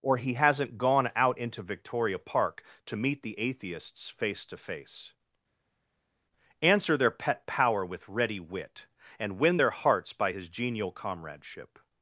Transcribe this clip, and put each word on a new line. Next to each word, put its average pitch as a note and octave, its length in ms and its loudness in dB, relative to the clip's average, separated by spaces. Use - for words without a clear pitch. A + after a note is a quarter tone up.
Or C3+ 160 4
he B2 160 -2
hasn't C3+ 440 2
gone B2+ 380 4
out B2+ 220 4
into A#2 240 -6
Victoria G2+ 580 -2
Park - 440 -2
to - 100 -6
meet C3+ 260 -2
the G#2+ 180 -10
atheists G#2+ 680 -8
face - 380 -4
to F2+ 100 -14
face; - 560 -12
answer E3+ 360 4
their B2+ 140 4
pet - 360 -4
power A2+ 380 2
with F2 240 -10
ready G#2+ 320 -2
wit, E2+ 460 -10
and G2+ 200 -6
win E3+ 200 4
their C3+ 140 4
hearts G#2+ 440 0
by G2 180 0
his F2+ 180 -8
genial G#2+ 440 -4
comradeship. D#2+ 880 -12